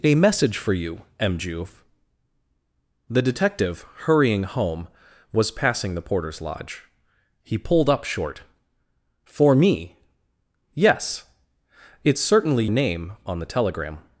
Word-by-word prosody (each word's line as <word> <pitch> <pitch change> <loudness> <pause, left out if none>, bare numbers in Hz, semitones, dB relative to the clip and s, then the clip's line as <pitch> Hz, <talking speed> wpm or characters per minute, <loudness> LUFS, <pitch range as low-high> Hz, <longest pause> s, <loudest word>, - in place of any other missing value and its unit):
"A 150 -1 +6
message 200 - +4
for 105 - -1
you, 85 -2 -6 0.2
M. 95 -5 0
Juve." 85 +1 -9 1.2
The 125 +2 +2
detective, 130 - -1 0.2
hurrying 135 -11 +4
home, 85 -3 -4 0.4
was 110 -1 +1
passing 110 -4 -1
the 85 - -6
porter's 80 -2 -5
lodge. - - -10 0.6
He 110 - -4
pulled 165 -4 +2
up 140 -3 +3
short. - - -5 0.8
"For 145 -1 +5
me?" 130 - +3 0.8
"Yes - - +2 0.8
it's 140 -1 +3
certainly 145 - +3
name 100 -8 -1
on 90 -3 -6
the 80 - -7
telegram." 75 -1 -3
110 Hz, 120 wpm, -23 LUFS, -, 1.2 s, A